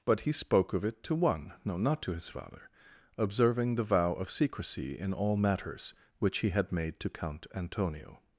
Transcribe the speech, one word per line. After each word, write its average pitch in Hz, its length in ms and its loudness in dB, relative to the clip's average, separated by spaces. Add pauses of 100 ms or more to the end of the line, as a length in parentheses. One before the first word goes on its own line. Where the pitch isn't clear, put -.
But 110 180 2
he 147 100 0
spoke - 420 2
of 92 100 0
it 110 200 -4
to 156 120 0
one, 135 380 0 (100)
no, 90 140 -2
not 131 260 0
to 90 100 -2
his 85 160 -6
father, - 400 -14 (480)
observing 117 580 2
the 113 80 0
vow 90 300 4
of 92 180 -4
secrecy - 680 -2
in 95 140 -2
all 104 240 2
matters 101 580 0 (240)
which 101 200 2
he 107 120 2
had 95 220 0
made 82 280 -2
to - 100 -4
Count 76 440 -8
Antonio. 85 680 -4 (180)